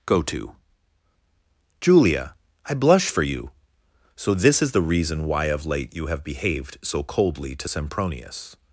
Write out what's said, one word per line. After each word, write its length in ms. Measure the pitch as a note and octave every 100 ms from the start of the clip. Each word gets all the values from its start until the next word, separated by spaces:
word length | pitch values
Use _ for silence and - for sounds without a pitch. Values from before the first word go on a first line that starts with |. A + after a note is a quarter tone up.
| -
Go 160 | F#2+
to, 300 | D#2 C2 G#1 - _ _ _ _ _ _ _ _ _ _ _ _
Julia, 540 | E3+ F3+ G#2 C2+ C2 - _ _
I 80 | -
blush 340 | C#3 C#3 F#3+ -
for 140 | -
you! 300 | C#2+ C2 - _ _ _ _ _ _
So 180 | - -
this 280 | F#2+ A#2+ C#3+
is 100 | D3
the 100 | G#2+
reason 460 | E2 F2 D#2+ D#2 D#2
why 180 | D2+
of 200 | D2+ D2
late 300 | D2+ D2 C2
you 120 | E2 D#2
have 160 | D2+
behaved 560 | D2+ C2+ G#2 C#2 C2 -
so 220 | - D2
coldly 520 | C#2+ - F#2+ C#2+ C#2+
to 140 | C#2 -
Sempronius. 880 | - D2+ - F#2+ B1+ - - - - _